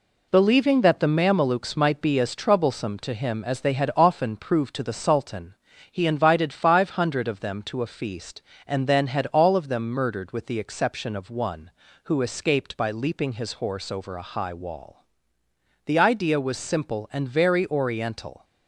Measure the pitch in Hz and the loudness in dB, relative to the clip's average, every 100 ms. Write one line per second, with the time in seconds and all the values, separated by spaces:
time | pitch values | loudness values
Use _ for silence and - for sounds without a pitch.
0 | _ _ _ 185 202 254 277 269 190 - | _ _ _ 4 6 4 4 6 4 4
1 | 151 156 180 196 135 123 - - 147 143 | 2 4 4 4 2 0 -4 0 0 2
2 | 156 139 123 - - 202 156 - 110 101 | 0 2 0 -2 2 2 2 -2 -8 -6
3 | - 110 127 110 104 127 143 135 135 - | -8 -6 -4 -4 -4 -2 -2 0 -2 4
4 | 175 - 117 107 - 170 135 - 120 113 | 4 4 -6 -6 -2 0 0 -6 -8 -4
5 | - 147 - 98 85 _ _ - - - | 2 0 0 -12 -12 _ _ -20 -12 -2
6 | 165 151 156 165 156 - 170 175 196 - | 0 4 4 4 0 0 4 4 2 0
7 | 170 135 117 101 107 98 101 127 117 - | -2 0 -4 -4 -6 -6 -6 -6 -6 -6
8 | 117 90 - - _ - - 139 131 139 | -8 -8 -12 -20 _ -20 -6 -2 2 2
9 | 139 139 127 156 175 190 143 120 113 127 | 2 -2 0 4 4 4 -2 -4 -2 -2
10 | 127 107 92 117 - 113 101 - 127 - | -4 -4 -6 -8 -6 -6 -6 -4 -4 -4
11 | 123 104 95 120 110 80 80 _ - _ | -8 -8 -8 -6 -4 -6 -16 _ -20 _
12 | - 147 120 - - 139 - - 110 110 | -4 -2 -2 -2 0 0 -2 -6 -4 -2
13 | 143 - 139 113 110 - 113 98 - 98 | -6 -4 -6 -4 -8 -6 -6 -6 -8 -10
14 | 95 90 85 113 92 87 90 76 - _ | -8 -12 -8 -6 -6 -8 -10 -12 -16 _
15 | _ _ _ _ _ _ _ _ - 156 | _ _ _ _ _ _ _ _ -2 2
16 | 196 226 170 151 131 123 - 160 147 107 | 4 2 0 0 0 -6 -2 -4 -2 -6
17 | 107 143 135 139 180 180 180 147 131 113 | -6 -6 -2 2 2 2 0 -2 -2 -2
18 | 113 110 78 64 _ _ | -4 -6 -14 -16 _ _